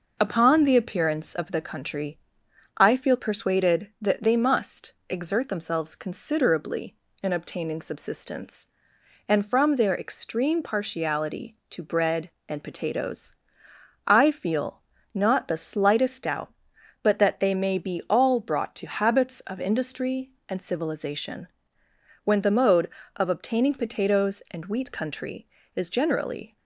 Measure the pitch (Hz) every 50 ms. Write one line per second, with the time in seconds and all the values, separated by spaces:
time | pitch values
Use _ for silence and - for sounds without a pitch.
0 | _ _ _ _ 143 147 - - 233 254 294 - - 285 254 247 220 - - 180
1 | 160 160 156 156 156 - - - 165 - - 160 156 - - 151 - - - 147
2 | 151 143 156 _ _ _ _ _ _ _ _ _ _ _ _ - 196 208 254 254
3 | - 269 254 247 - 226 202 - - 190 190 190 185 175 170 170 202 - _ _
4 | 214 202 - - - 220 233 233 233 254 262 - - - - - - - _ _
5 | _ _ - 175 170 - 196 226 269 269 196 170 - - 170 160 156 - - _
6 | - 185 175 - - - 294 311 277 185 165 151 - - - - - - _ _
7 | _ _ _ _ - 190 180 170 170 - - 185 165 160 156 160 156 - 147 143
8 | - - 160 - - - 175 - - - - - - _ _ _ _ _ _ _
9 | _ _ _ _ _ - 208 208 202 208 - 262 285 302 294 254 220 202 175 -
10 | - - - - - - - 226 262 294 320 339 311 - - 202 208 - - 170
11 | 160 156 151 151 156 151 156 - - - _ _ _ _ - - 151 - 165 165
12 | 165 160 165 165 165 - _ _ _ - 151 147 - - - - 170 156 - 127
13 | - - - - - - - _ _ _ _ _ _ - - - - _ _ _
14 | _ - 196 226 277 311 285 - - 175 160 147 143 - - _ _ _ _ _
15 | _ _ _ 190 196 214 254 269 - - 160 160 - - - 208 196 202 214 226
16 | 254 254 - - - 165 143 - - - _ _ _ _ _ _ - - _ _
17 | _ 208 208 214 208 185 - _ 196 196 196 190 190 190 190 185 170 190 180 170
18 | - _ 196 240 262 262 254 233 - - 156 143 - - _ - - - - -
19 | 208 226 226 262 254 262 - - - - 190 185 - 190 214 254 247 - - -
20 | 254 254 262 262 262 - _ _ _ - 190 180 - - 180 156 165 156 156 147
21 | - 143 147 - - - - - 170 _ _ _ _ _ _ _ _ _ _ _
22 | _ _ - _ _ - 208 202 190 202 202 226 262 233 185 170 170 - - -
23 | - _ _ - 190 170 180 - - - 226 226 247 285 269 - 240 220 - -
24 | 196 196 202 196 196 196 196 - - _ - 165 156 185 202 247 262 - - -
25 | 160 151 143 - - - - 180 - _ _ _ _ _ _ - 180 - - 233
26 | 294 330 247 - - - - - - - _ _ _